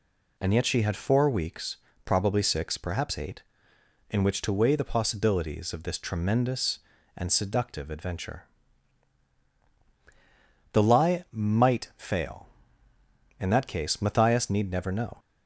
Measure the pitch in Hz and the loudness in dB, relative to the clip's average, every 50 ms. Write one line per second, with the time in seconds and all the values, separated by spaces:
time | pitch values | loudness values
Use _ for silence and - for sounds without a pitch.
0 | _ _ _ _ _ _ _ _ 95 95 101 117 123 - - 123 107 104 98 - | _ _ _ _ _ _ _ _ 0 2 2 4 2 2 0 2 2 0 -2 -4
1 | - - 135 139 147 147 123 95 78 82 _ - - - - _ _ _ _ _ | 0 2 2 4 4 2 0 0 -2 -4 _ -10 -12 -12 -12 _ _ _ _ _
2 | _ - 104 92 95 101 101 104 101 - - 78 82 - - - - 87 87 113 | _ 0 0 2 2 2 0 2 0 0 -2 -2 -4 -4 -8 -8 -6 -4 -4 -4
3 | 139 - - 80 73 90 - - _ _ _ _ _ _ _ _ _ _ _ _ | -4 -4 -6 -8 -8 -8 -10 -14 _ _ _ _ _ _ _ _ _ _ _ _
4 | _ _ - 101 98 98 - - - - 98 98 110 131 151 143 131 - - 117 | _ _ 0 2 2 2 0 0 -4 -2 2 2 4 2 2 0 -2 -2 0 0
5 | 107 - - 101 98 110 101 90 78 78 78 80 82 - - 82 80 87 80 - | 0 0 -2 0 2 2 2 2 0 -2 -6 -8 -8 -8 -10 -8 -6 -6 -8 -6
6 | - - 92 85 87 95 107 123 123 123 131 127 - - - - _ _ _ _ | -6 -6 -4 -2 0 0 0 0 0 -2 -4 -4 -4 -4 -4 -6 _ _ _ _
7 | _ _ _ - 90 85 - - 104 98 113 120 120 - - 76 69 76 78 78 | _ _ _ -8 -4 -2 -2 -2 -2 -2 -2 -2 -2 -2 -8 -10 -8 -8 -8 -8
8 | - 90 87 82 - - - - - _ _ _ _ _ _ _ _ _ _ _ | -6 -8 -8 -8 -10 -12 -12 -14 -16 _ _ _ _ _ _ _ _ _ _ _
9 | _ _ _ _ _ _ _ _ _ _ _ _ _ _ _ _ _ _ _ _ | _ _ _ _ _ _ _ _ _ _ _ _ _ _ _ _ _ _ _ _
10 | _ - _ _ _ _ _ _ _ _ _ _ _ _ - 110 104 110 117 131 | _ -20 _ _ _ _ _ _ _ _ _ _ _ _ 4 4 6 8 6 6
11 | 156 175 180 175 - _ - 110 104 104 107 113 123 131 123 117 - - _ _ | 6 4 2 -2 -4 _ -6 -4 0 2 4 4 4 4 4 0 -4 -12 _ _
12 | - - 104 90 76 64 - - - - _ _ _ _ _ _ _ _ _ _ | -6 -4 -2 -2 -2 -4 -8 -16 -20 -20 _ _ _ _ _ _ _ _ _ _
13 | _ _ _ _ _ _ _ _ 101 92 104 127 135 - - 87 76 78 - - | _ _ _ _ _ _ _ _ 0 2 2 2 0 0 -4 -4 -4 -4 -4 -2
14 | 101 101 - 117 110 117 117 120 - - 98 104 107 92 92 92 - 95 92 107 | -2 0 4 4 4 4 4 2 0 0 -2 -2 -2 -2 -4 -4 -2 -2 -4 -4
15 | 117 98 - - _ _ _ _ _ | -4 -6 -8 -16 _ _ _ _ _